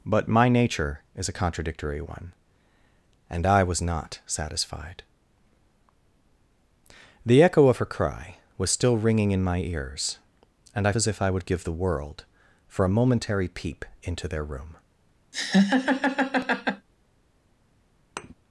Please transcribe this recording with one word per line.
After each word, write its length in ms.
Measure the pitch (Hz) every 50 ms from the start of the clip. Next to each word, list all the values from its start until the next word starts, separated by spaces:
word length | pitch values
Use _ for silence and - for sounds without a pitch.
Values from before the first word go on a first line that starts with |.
| _
But 220 | - 104 107 -
my 220 | 107 107 113 120 127
nature 540 | 123 120 120 117 - - 80 71 69 - _ _ _
is 140 | - 92 -
a 40 |
contradictory 680 | - - 95 85 82 - 80 80 80 - - 76 73 76
one, 320 | 78 80 78 - 90 87 _ _ _ _ _ _ _ _ _ _ _ _ _ _ _ _ _ _ _ _
and 160 | - 85 85
I 180 | 92 101 101 92
was 180 | 90 87 -
not 380 | 85 85 85 78 73 - - - _
satisfied. 800 | - - - 78 78 82 - - - - - 73 85 87 - - _ _ _ _ _ _ _ _ _ _ _ _ _ _ _ _ _ _ _ _ _ _ _ _ _ _ _ _ _ _ _ _ _ _ _ _ _ - - - - _ _ -
The 160 | 117 120 139
echo 260 | 165 180 - 160 143
of 100 | 131 120
her 80 | - 110
cry 520 | - - - 98 73 67 57 - - - - _ _ _
was 140 | - 92 -
still 260 | - - - 123 120
ringing 360 | 110 107 113 110 110 104 101
in 120 | 98 92 92
my 140 | 92 87
ears, 600 | 90 90 87 87 76 67 67 71 - - - - - _ _ _ _ _ _ _ _ _ - _
and 140 | 107 98
I 60 | 104 -
as 120 | 113 104
if 160 | 110 101 -
I 80 | 101 95
would 160 | 95 95 -
give 180 | - 92 85 -
the 80 | 87
world 520 | 82 80 92 92 82 69 73 73 76 - - _ _ _ _ _ _ _ _
for 180 | _ - - 98
a 100 | 92 98
momentary 540 | 117 123 127 123 110 - - 104 98 92 87
peep 360 | _ - - 90 - _ - - - -
into 260 | - 90 87 - - 82
their 160 | 85 78 76
room. 320 | 73 71 65 69 78 80 - _ _ _ _ _ _ _ _ _ _ - - - - - 190 196 - 277 254 - 302 262 - - 269 - - 269 - - 254 - - 240 - - 254 202 - _ _ _ _ _ _ _ _ _ _ _ _ _ _ _ _ _ _ _ _ _ _ _ _ _ _ _ - - - - _ _ _